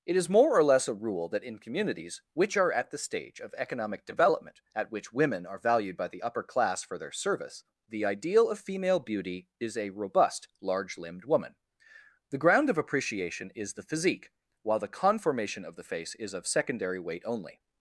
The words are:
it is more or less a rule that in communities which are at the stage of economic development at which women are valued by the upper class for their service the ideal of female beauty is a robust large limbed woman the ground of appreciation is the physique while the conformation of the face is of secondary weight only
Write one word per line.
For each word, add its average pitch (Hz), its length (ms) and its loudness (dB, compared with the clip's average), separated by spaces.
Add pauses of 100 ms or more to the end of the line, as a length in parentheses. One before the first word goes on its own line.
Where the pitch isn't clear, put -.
it 175 100 0
is 175 140 2
more 233 280 8
or 165 60 8
less 135 240 6
a 120 80 -2
rule 98 340 -2
that 101 140 -2
in 113 160 -10
communities 113 720 -4
which 190 240 0
are 185 160 4
at 123 180 0
the 147 80 -8
stage - 420 -8
of 113 180 -12
economic 113 480 -6
development - 560 2 (120)
at 107 160 -4
which 104 220 -8
women 117 340 0
are 95 120 -12
valued 110 400 2
by 90 100 -2
the 90 160 -10
upper 117 220 -6
class 101 400 0
for 90 140 -8
their 78 120 -10
service - 540 -6 (240)
the 107 160 -4
ideal 165 440 4
of 208 120 -4
female 185 400 0
beauty 95 480 -4 (100)
is 113 180 -6
a 104 140 -4
robust 104 560 2 (140)
large 95 380 -2
limbed 90 260 -12
woman 135 320 0 (760)
the 135 80 -4
ground 202 320 4
of 180 80 0
appreciation 101 760 -4
is 104 180 -6
the 101 80 -12
physique 160 480 -2 (320)
while 107 160 2
the 104 100 -4
conformation 139 760 0
of 82 140 -14
the 87 80 -16
face 82 300 -6
is 98 200 -8
of 90 120 -6
secondary 98 520 0
weight 85 260 -6
only 107 360 -8 (200)